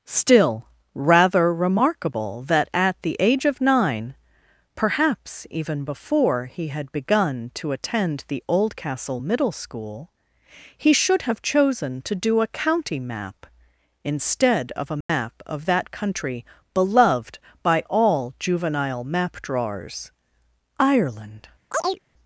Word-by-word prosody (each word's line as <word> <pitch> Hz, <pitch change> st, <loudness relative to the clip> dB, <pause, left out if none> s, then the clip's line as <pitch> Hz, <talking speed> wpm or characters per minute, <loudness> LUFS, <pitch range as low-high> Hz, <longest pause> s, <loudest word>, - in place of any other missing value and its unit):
Still, 195 Hz, -, +5 dB, 0.3 s
rather 170 Hz, +4 st, +5 dB
remarkable 170 Hz, -, 0 dB
that 150 Hz, +1 st, +2 dB
at 185 Hz, +1 st, +1 dB
the 165 Hz, -, -2 dB
age 255 Hz, +9 st, +3 dB
of 280 Hz, -2 st, +1 dB
nine 155 Hz, -, +2 dB, 0.6 s
(perhaps 280 Hz, +6 st, 0 dB
even 155 Hz, -3 st, -5 dB
before 145 Hz, -, 0 dB
he 160 Hz, +5 st, -7 dB
had 145 Hz, -1 st, -8 dB
begun 145 Hz, -, 0 dB
to 150 Hz, -, -5 dB
attend 155 Hz, -, -3 dB
the 140 Hz, -3 st, -6 dB
Oldcastle 150 Hz, -, -2 dB
Middle 230 Hz, -, -1 dB
School) 115 Hz, -, -10 dB, 0.7 s
he 305 Hz, 0 st, +5 dB
should 375 Hz, +6 st, +3 dB
have 230 Hz, -3 st, -3 dB
chosen 245 Hz, -, +1 dB
to 210 Hz, -, -3 dB
do 225 Hz, +4 st, +1 dB
a 225 Hz, -, +2 dB
county 315 Hz, -, -2 dB
map 105 Hz, -6 st, -9 dB, 0.6 s
instead 150 Hz, -, +1 dB
of 140 Hz, -, -7 dB
a 155 Hz, -, -4 dB
map 145 Hz, -6 st, -3 dB
of 150 Hz, -1 st, -8 dB
that 180 Hz, 0 st, 0 dB
country 145 Hz, -, -5 dB, 0.3 s
beloved 190 Hz, -, +3 dB, 0.2 s
by 165 Hz, -2 st, +2 dB
all 185 Hz, -, +2 dB
juvenile 145 Hz, -8 st, -2 dB
map 175 Hz, +6 st, -3 dB
drawers, 115 Hz, -8 st, -6 dB, 0.7 s
Ireland! 115 Hz, -, 0 dB
165 Hz, 120 wpm, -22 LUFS, 130-215 Hz, 0.7 s, Still